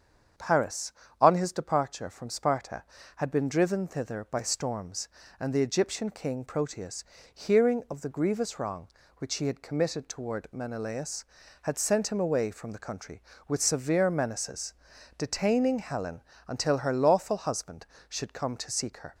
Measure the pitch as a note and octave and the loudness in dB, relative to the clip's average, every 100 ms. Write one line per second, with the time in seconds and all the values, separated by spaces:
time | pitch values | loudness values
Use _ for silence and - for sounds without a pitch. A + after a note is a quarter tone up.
0 | _ _ _ _ - D#3+ A2 - - _ | _ _ _ _ 4 4 4 -4 -10 _
1 | - _ D3 F3+ F3+ - - D3+ C#3 - | -20 _ 8 8 0 -2 0 0 0 -6
2 | G2+ - A#2 - D3+ C3+ - - - - | -10 -8 -10 -2 0 0 -2 -12 -14 -20
3 | - - C#3+ D3 C#3 D3 F3+ G3 F#3 D3 | -20 -6 0 0 2 2 2 2 -2 -4
4 | A#2+ A2 G#2+ B2 A#2 - C3+ A2+ F2+ F#2+ | -4 -6 -4 -4 -2 -2 -2 -4 -6 -8
5 | - - - - C3+ C3+ C3 - - - | -10 -14 -20 -6 -2 0 2 2 0 -2
6 | G#3+ - C#3+ B2+ B2+ D3+ D3 - F2+ - | -6 -4 -4 -4 -4 -2 -2 -4 -10 -10
7 | - - - - - G#3 A#3+ A#3+ - C#3+ | -14 -20 -20 -12 4 6 6 2 -4 -8
8 | D3 D3 F3 G#3+ A3+ - A2 F#2 G2 _ | -6 0 0 2 -4 -2 -4 -4 -10 _
9 | - _ C#3 - C#3 - - D3 E3 D3+ | -20 _ -8 -2 -2 -4 -4 0 0 0
10 | - - A#2+ A2 - B2+ A#2+ A#2 A2 A#2 | -10 -10 -6 -6 -6 -8 -6 -4 -4 -4
11 | D3 - - - - - - D3 - G#3+ | -6 -10 -12 -20 -20 -6 -6 -2 2 2
12 | G#3 G#3 E3+ C#3 A2 - A2+ G#2+ - G2 | 2 0 2 2 2 -4 -12 -10 -10 -10
13 | - D#2+ - - - C#3+ - C#3+ C3 E3 | -10 -16 -18 -20 -4 0 2 0 2 4
14 | F#3 E3 A#2+ G#2+ - - - _ - - | 4 2 0 -2 -6 -8 -10 _ -20 -20
15 | - - C#3+ - G3+ A#3+ B3+ B3+ - B2 | -20 -6 -4 0 4 4 4 2 -2 -4
16 | F#2 E2+ _ - - B2+ D#3 C#3 C#3 B2+ | -2 -6 _ -20 -10 -2 2 2 2 6
17 | C#3+ F#3 - G#3 - B2 - E2 - - | 6 6 2 -2 0 -4 -6 -16 -18 -20
18 | - - C3 - C3 A#2+ - - A#2+ - | -10 -8 -8 -4 -4 -4 -6 -4 -4 -8
19 | - - | -16 -14